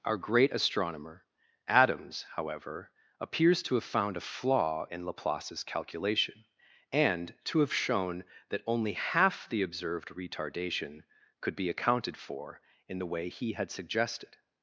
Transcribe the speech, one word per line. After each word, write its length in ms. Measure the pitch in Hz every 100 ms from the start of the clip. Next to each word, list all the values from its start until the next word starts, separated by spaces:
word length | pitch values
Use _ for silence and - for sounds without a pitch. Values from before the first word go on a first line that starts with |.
Our 140 | 107 107
great 340 | 95 117 143
astronomer, 720 | 113 - - 85 78 78 87 _ _ _ _ -
Adams, 600 | 117 127 78 78 - -
however, 580 | - 78 76 76 78 104 _ _ _
appears 420 | - - 165 175
to 100 | -
have 100 | 123
found 320 | - 117 104 90
a 40 |
flaw 680 | - - 131 131 80 78 -
in 160 | 85 87
Laplace's 580 | - - 76 - 82
calculation, 800 | - 82 80 82 98 107 - - _ _ _ - _
and 420 | 143 135 87 85 -
to 160 | - 160
have 120 | 143
shown 520 | - - 110 92 90 - - _
that 120 | 101 -
only 260 | 117 107
half 560 | 92 - 165 185 - -
the 140 | 110
observed 480 | 92 82 87 85 -
retardation 960 | 85 90 - 76 85 90 - 76 76 - _ _ _
could 160 | - 82
be 140 | 92
accounted 480 | - - 123 120 -
for 420 | - 69 73 73 _ _ _
in 100 | 92
the 80 | 90
way 240 | 85 87
he 240 | - 117
had 180 | 101 95
suggested. 680 | - 85 110 113 - - - _ _